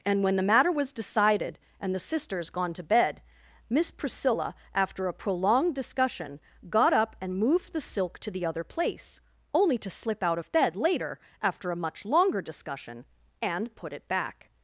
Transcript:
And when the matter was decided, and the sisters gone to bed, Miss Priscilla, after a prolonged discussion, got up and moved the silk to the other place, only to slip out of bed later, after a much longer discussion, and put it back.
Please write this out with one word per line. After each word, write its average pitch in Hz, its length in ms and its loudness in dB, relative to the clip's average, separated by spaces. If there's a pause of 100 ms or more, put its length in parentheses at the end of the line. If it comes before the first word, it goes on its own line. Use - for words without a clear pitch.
And 202 180 2
when 190 120 2
the 190 80 2
matter 240 280 4
was 294 220 -2
decided, 208 640 0 (220)
and 185 140 -2
the 185 60 -2
sisters 185 500 -4
gone 175 240 -4
to 170 100 -10
bed, 170 380 4 (480)
Miss 302 220 2
Priscilla, - 640 -2 (180)
after 190 340 -2
a 175 60 -4
prolonged 214 640 0
discussion, 247 640 -2 (300)
got 247 240 4
up 220 280 2
and 185 180 -4
moved 277 340 2
the 320 80 -2
silk - 380 -2
to - 120 -6
the 175 140 -4
other 165 180 -2
place, - 580 -4 (320)
only 330 240 4
to 208 120 -6
slip - 340 -4
out 170 160 2
of 170 140 -8
bed 233 240 2
later, 214 440 0 (220)
after 185 300 -2
a 175 40 -2
much 170 300 -4
longer 285 360 2
discussion, 135 640 -10 (360)
and 202 340 -4
put - 180 -10
it - 140 -14
back. 170 420 -4 (140)